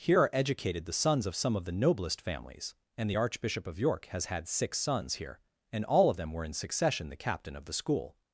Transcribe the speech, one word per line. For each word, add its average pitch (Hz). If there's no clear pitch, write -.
Here 180
are 151
educated 127
the 87
sons 143
of 92
some 117
of 87
the 87
noblest 98
families, 65
and 110
the 98
Archbishop 110
of 85
York 123
has 90
had 87
six -
sons 104
here, 69
and 107
all 160
of 95
them 80
were 82
in 78
succession -
the 69
Captain 82
of 71
the 82
school. -